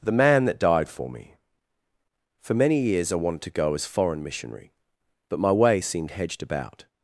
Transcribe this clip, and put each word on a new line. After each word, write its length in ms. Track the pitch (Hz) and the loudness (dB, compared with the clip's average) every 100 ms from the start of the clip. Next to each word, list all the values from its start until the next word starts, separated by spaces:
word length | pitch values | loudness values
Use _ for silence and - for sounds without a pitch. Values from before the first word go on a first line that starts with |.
"THE 80 | 107 | 0
MAN 340 | 117 139 143 | 2 4 4
THAT 140 | 127 - | 2 2
DIED 300 | 87 82 78 | 2 2 0
FOR 220 | - 64 | -8 -10
ME" 240 | 60 - _ _ _ _ _ _ _ _ _ _ _ | -12 -18 _ _ _ _ _ _ _ _ _ _ _
For 160 | - | -4
many 260 | 113 143 151 | 0 2 2
years 300 | 123 90 85 | 2 0 0
I 60 | 90 | -2
wanted 260 | 85 82 | -2 -4
to 80 | - | -8
go 240 | 85 76 | -2 -2
as 100 | 73 | -2
foreign 380 | - - 92 76 | -4 -2 -2 -2
missionary, 500 | 73 - 60 53 - _ _ _ _ _ _ | -8 -10 -12 -16 -20 _ _ _ _ _ _
but 100 | 78 | 0
my 120 | 98 | 2
way 280 | 98 117 98 | 4 4 4
seemed 340 | - 87 80 | -2 -6 -8
hedged 300 | 95 85 - | -6 -8 -8
about. 440 | - 73 62 - - _ | -6 -8 -8 -18 -20 _